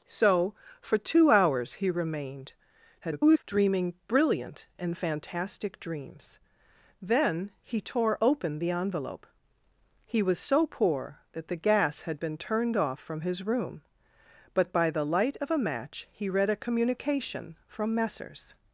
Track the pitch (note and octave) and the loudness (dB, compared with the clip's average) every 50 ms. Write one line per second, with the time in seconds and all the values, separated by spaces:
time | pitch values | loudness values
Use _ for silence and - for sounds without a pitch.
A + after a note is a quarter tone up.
0 | _ _ - - A3 G#3 F#3 F3 F3 G#3 - _ - - - - - - A3+ G#3 | _ _ -2 4 4 6 6 4 2 0 -4 _ -20 -20 -20 -20 -2 -2 -2 0
1 | _ - - E4 D#4+ D4+ A#3 G3+ F#3 D#3+ C3+ B2 A#2+ - - - G3 F#3 E3 F3 | _ 2 4 6 8 8 8 8 6 6 4 0 -2 -4 -6 -2 -2 0 0 0
2 | E3 D#3+ D#3 D3+ C#3+ C3 C3+ C#3 C3 - - _ _ _ _ _ _ - _ _ | -2 -2 -2 -4 -6 -6 -8 -12 -14 -16 -20 _ _ _ _ _ _ -20 _ _
3 | - E3+ D3+ C#3+ D4 D#4 D#4+ - - - G3+ G3+ G3+ G3 F#3+ F#3 F3+ F3 E3+ _ | -6 -6 -2 4 6 6 6 4 2 -2 2 2 4 4 4 2 0 -2 -4 _
4 | _ - A3 C4+ D#4 D4+ G#3 C3 A#2+ G#2+ D3+ - - _ _ - F3 E3+ F3 - | _ 0 2 2 4 4 0 -2 -2 -8 -12 -16 -20 _ _ -6 -6 -6 -4 -2
5 | - E3 D#3 D3+ - - - F3 F3+ G3+ - - - G3 - _ - E3+ E3 D3 | -2 -2 -2 -4 -6 -6 -6 -6 -6 -6 -6 -6 -8 -8 -8 _ -10 -8 -8 -8
6 | C3+ A#2+ - C#3+ - - - _ _ _ _ _ _ _ _ _ _ _ _ _ | -8 -12 -16 -18 -20 -20 -20 _ _ _ _ _ _ _ _ _ _ _ _ _
7 | G3 F3 A3+ C4+ D4+ G#3 D#3+ E3 F#3+ G#3 _ _ _ - - G#3+ - - - B3 | -4 0 0 2 2 0 0 -2 -4 -8 _ _ _ -6 -6 -6 -6 -4 -2 0
8 | A3+ A3 G#3+ - A3+ B3+ D4 - - D#3 D3 D3+ E3+ F3 F3 F3 F#3 G3 F3+ D#3+ | 0 0 2 2 2 2 2 2 -2 -6 -4 -2 -2 -2 -2 -2 -2 -2 -4 -4
9 | C3 A#2+ F#2 - - _ _ _ _ _ _ _ _ _ _ _ _ _ _ _ | -4 -6 -10 -12 -14 _ _ _ _ _ _ _ _ _ _ _ _ _ _ _
10 | _ _ - A3+ G3+ F3+ F3+ - - - C4+ D4+ E4 D#4 - - A3+ F3+ D3 C3 | _ _ -2 0 2 2 0 -2 0 2 2 2 2 0 0 0 0 2 2 0
11 | B2 - C#3+ _ _ _ - D#3+ D#3+ - F3+ D#3+ - G#3 G#3+ G#3 F3 D3 D#3 - | -4 -10 -14 _ _ _ -12 -12 -8 -8 -8 -2 2 2 4 4 2 0 -2 -6
12 | - F3 D#3 - - D#3+ D#3 D#3 - - A3 A3 A#3+ A#3 A3 G#3+ D#3+ C3+ C3+ - | -8 -8 -6 -6 -6 -6 -6 -8 -6 -4 -2 0 0 0 0 0 0 -2 -4 -8
13 | - - D#3+ D#3+ D#3 F3+ F3+ F3 F#3+ G3+ A#3+ B3+ F#3 A#2+ - D3+ _ _ _ _ | -10 -10 -8 -6 -4 -4 -6 -4 -4 -4 -2 -2 -4 -6 -8 -14 _ _ _ _
14 | _ _ _ _ _ - - - _ _ _ F#3+ F3+ F3+ - F3 E3+ D#3+ D3+ D#3+ | _ _ _ _ _ -20 -20 -20 _ _ _ 0 0 2 2 2 2 2 0 -2
15 | D3 D3 D#3+ F3+ G#3+ C#4 - - C#4+ - E4 D4+ A#3 E3 C3+ A#2 A#2 D3+ - - | -2 0 2 2 0 0 -2 -6 -4 -2 0 0 0 0 -2 -4 -6 -10 -12 -16
16 | - _ _ _ G#3 F#3+ F#3 G3 G3 G3 G#3+ - - A#3+ A#3 A#3 A#3 A#3+ B3+ - | -16 _ _ _ -6 -2 0 2 2 2 0 -2 -2 -2 0 2 2 0 0 -2
17 | - C#4+ C#4+ C#4 - - - A#2 A2+ - E3 _ _ _ - - G#3+ A3 A3+ A3+ | -2 -2 -2 -2 -4 -6 -8 -10 -10 -10 -16 _ _ _ -6 -4 -2 -2 0 0
18 | A3+ A3 - - - - D3+ - - - - _ _ _ | -2 -2 -4 -10 -12 -10 -10 -10 -10 -10 -12 _ _ _